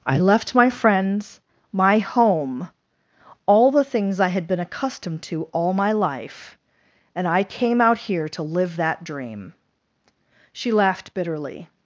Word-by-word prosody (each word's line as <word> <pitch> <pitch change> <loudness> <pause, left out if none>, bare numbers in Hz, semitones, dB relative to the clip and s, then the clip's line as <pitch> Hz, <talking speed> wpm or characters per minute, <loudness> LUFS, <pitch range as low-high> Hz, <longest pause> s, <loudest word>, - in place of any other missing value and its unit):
"I 135 - +1
left 205 +8 +3
my 245 +1 +7
friends, 205 -3 0 0.3
my 195 +2 +4
home, 185 - 0 0.8
all 220 +6 +6
the 285 +1 +3
things 205 -8 -3
I 190 -2 +3
had 180 -2 -4
been 185 -1 -1
accustomed 175 -3 -7
to 160 -2 -6
all 170 +3 0
my 200 +2 +1
life, 205 -5 -4 0.6
and 180 +1 -3
I 180 +3 +2
came 240 +4 -1
out 230 -1 +4
here 165 -5 -2
to 160 +2 -9
live 170 +2 -3
that 160 0 -2
dream!" 120 - -11 1.0
She 240 - -4
laughed 190 -3 +1
bitterly. 165 -3 -7
190 Hz, 145 wpm, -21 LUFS, 165-215 Hz, 1.0 s, my